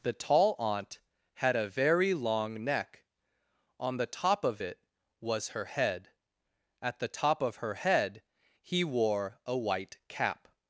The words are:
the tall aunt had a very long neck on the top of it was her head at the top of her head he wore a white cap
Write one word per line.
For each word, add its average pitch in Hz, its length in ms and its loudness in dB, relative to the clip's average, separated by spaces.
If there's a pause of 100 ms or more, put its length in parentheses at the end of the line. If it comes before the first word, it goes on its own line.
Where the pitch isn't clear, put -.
the 120 100 0
tall 180 440 4
aunt 104 420 -4 (360)
had 131 200 2
a 107 140 0
very 165 440 2
long 110 500 -2
neck 127 420 -4 (760)
on 127 180 -4
the 120 100 0
top - 360 0
of 110 200 -2
it 90 220 -8 (380)
was 113 280 -2
her 104 160 -6
head 98 460 -2 (720)
at 123 180 -6
the 120 100 -4
top - 320 0
of 123 160 -2
her 107 180 -4
head 107 480 0 (380)
he 180 240 -2
wore 107 600 0
a 127 100 -2
white 98 420 -4 (100)
cap - 400 -4 (220)